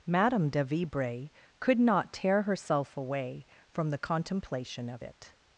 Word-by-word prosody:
Madame 185 - +4
de 145 0 +2
Vibray 140 -4 -3 0.3
could 260 -1 +4
not 235 -3 +5
tear 195 +2 +3
herself 160 -10 -1
away 135 0 -5 0.3
from 165 -3 -1
the 145 - -2
contemplation 150 -7 -4
of 120 -1 -11
it. - - -16
150 Hz, 140 wpm, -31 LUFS, 135-190 Hz, 0.3 s, not